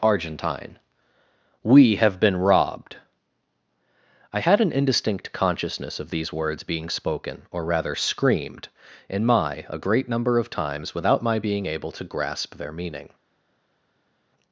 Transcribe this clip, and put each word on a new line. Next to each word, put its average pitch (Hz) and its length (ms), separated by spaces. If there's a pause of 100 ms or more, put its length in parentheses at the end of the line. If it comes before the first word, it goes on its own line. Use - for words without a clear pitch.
"Argentine, 82 760 (800)
we 117 360
have 98 220
been 101 160
robbed!" 90 600 (1400)
I 104 60
had 180 240
an 190 100
indistinct 127 600
consciousness 85 680
of 78 100
these 80 220
words 78 320
being 82 260
spoken, - 640
or 85 140
rather 80 320
screamed, 78 720 (400)
in 101 160
my 78 440
a 80 100
great 107 280
number 120 320
of 113 100
times 73 460
without 95 260
my 110 200
being 101 260
able 80 280
to - 100
grasp 76 540
their 76 140
meaning. 78 380 (1400)